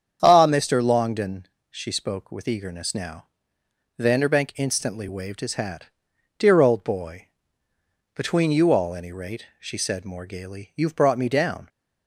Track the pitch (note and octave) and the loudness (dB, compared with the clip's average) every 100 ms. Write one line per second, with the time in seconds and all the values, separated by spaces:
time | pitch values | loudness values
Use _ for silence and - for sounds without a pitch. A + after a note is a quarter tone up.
0 | _ _ F3 F3 D#3 C#3+ - B2+ A#2+ A#2+ | _ _ 8 8 8 2 0 0 2 2
1 | A2+ A2 G2 F#2+ F2+ _ _ - - - | 0 -4 -6 -8 -16 _ _ -12 -8 -8
2 | - F#2+ _ G#2+ B2+ A2 F#2+ F2 - A2 | -6 -8 _ -10 -6 -6 -8 -10 -8 -8
3 | F2 D#2+ _ _ _ _ _ _ _ - | -10 -14 _ _ _ _ _ _ _ 0
4 | A#2+ B2 C#3+ D3 C#3+ - C#3 - B2 A2 | 2 2 2 0 -2 -4 -4 -2 -6 -8
5 | F#2+ F#2+ F#2+ G2+ B2 - G#2 E2 - _ | -10 -8 -10 -8 -8 -6 -8 -10 -18 _
6 | _ _ _ _ G#3+ F3+ C3 A2+ - F#2+ | _ _ _ _ 6 8 6 4 -2 -6
7 | E2 E2+ _ _ _ _ _ _ _ _ | -8 -14 _ _ _ _ _ _ _ _
8 | _ - - E3+ E3 D3+ E3+ A#2 F2 F2 | _ -10 -2 0 2 4 4 4 0 -8
9 | F2 F#2 F2+ A2 - _ - G#2 - F#2+ | -12 -12 -10 -12 -16 _ -12 -8 -6 -6
10 | F#2+ F2+ F#2 F#2 F#2+ G2 G2 - D#3+ - | -8 -14 -12 -14 -12 -14 -16 -6 -6 2
11 | C#3 B2 B2 C3+ E3 E2+ F2 _ _ _ | 2 2 0 0 -2 -6 -16 _ _ _